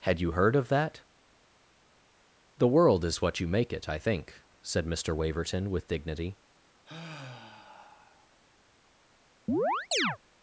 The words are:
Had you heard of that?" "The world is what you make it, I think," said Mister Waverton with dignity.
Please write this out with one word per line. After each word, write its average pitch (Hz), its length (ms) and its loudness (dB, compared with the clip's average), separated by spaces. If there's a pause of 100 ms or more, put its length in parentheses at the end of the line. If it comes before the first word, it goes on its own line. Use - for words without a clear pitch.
Had 90 180 0
you 85 120 0
heard 95 240 4
of 131 140 2
that?" 147 340 0 (1500)
"The 127 100 4
world 123 380 6
is 82 160 -2
what 87 180 0
you 87 80 -2
make 101 240 0
it, - 160 -8
I 78 120 -4
think," - 460 -4 (180)
said 87 240 -4
Mister 82 280 -2
Waverton 82 560 -2
with 90 180 -2
dignity. 80 500 -6 (4000)